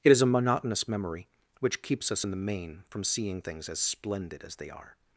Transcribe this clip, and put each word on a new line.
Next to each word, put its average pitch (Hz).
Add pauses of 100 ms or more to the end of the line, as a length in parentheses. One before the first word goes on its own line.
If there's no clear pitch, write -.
It 147
is 131
a 127
monotonous 123
memory 90 (320)
which -
keeps -
us 107
in 101
the 95
main 92
from 104
seeing 95
things 80
as 82
splendid 95
as -
they 76
are. - (180)